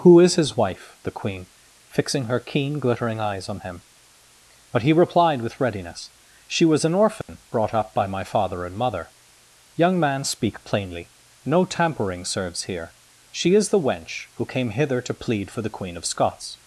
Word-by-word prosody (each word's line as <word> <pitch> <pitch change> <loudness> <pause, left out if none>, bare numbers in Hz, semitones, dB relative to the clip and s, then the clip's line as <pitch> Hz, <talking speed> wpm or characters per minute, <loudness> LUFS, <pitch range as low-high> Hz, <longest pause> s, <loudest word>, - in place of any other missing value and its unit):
"Who 175 -1 +12
is 175 0 +8
his 155 -11 +1
wife?" - - -2
the - - -7
Queen, 95 -2 -7 0.4
fixing 140 -5 -1
her 125 +1 -3
keen 145 0 -1
glittering 120 -3 -1
eyes 100 -4 -4
on 100 -3 -7
him, 90 -1 -11 0.9
but - - +1
he 155 +5 +5
replied 170 -3 +5
with 115 0 -7
readiness. 100 - -4 0.4
"She 170 - +3
was 155 -1 +4
an 160 +1 +2
orphan 205 - +1
brought 110 +1 -1
up 110 0 -1
by 100 - +1
my 95 0 -5
father 90 -1 -2
and 90 +2 -10
mother." 125 +3 -3 0.6
"Young 175 +2 +4
man, 140 -3 +1
speak 115 -6 -2
plainly. 90 -4 -5 0.3
No 170 +7 +4
tampering 110 - -2
serves 90 -4 -3
here. 85 -4 -8 0.3
She 175 +4 +3
is 210 -1 +4
the 210 - +4
wench 85 - -4
who - - -4
came 125 -4 -3
hither 130 +1 0
to 125 - -7
plead 105 -5 -2
for 120 - -6
the 110 -1 -6
Queen 90 -4 -9
of 85 - -12
Scots." - - -1
120 Hz, 185 wpm, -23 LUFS, 95-160 Hz, 0.9 s, Who